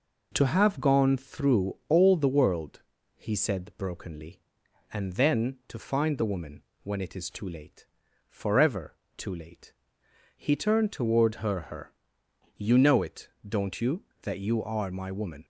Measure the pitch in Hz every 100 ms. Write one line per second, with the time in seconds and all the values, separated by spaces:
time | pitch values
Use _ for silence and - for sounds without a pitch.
0 | _ _ _ - 135 170 208 143 139 139
1 | 135 135 - - 139 113 95 - _ 165
2 | 190 180 139 143 117 87 78 - _ _
3 | _ _ - 104 - 98 92 - 95 87
4 | 90 76 78 - _ _ _ _ _ 107
5 | 98 92 147 120 120 135 _ - - 135
6 | 156 131 110 95 78 73 _ _ 101 101
7 | 92 95 - - 95 82 76 - _ _
8 | _ _ _ - 104 107 151 107 76 _
9 | _ - 107 87 80 - - _ _ _
10 | _ _ _ _ - 147 - 220 214 -
11 | 117 113 113 110 110 92 80 78 76 _
12 | _ _ _ _ _ _ 107 123 143 123
13 | 82 - - _ 104 104 98 - 120 175
14 | _ _ - 95 101 113 101 110 98 92
15 | 95 98 101 73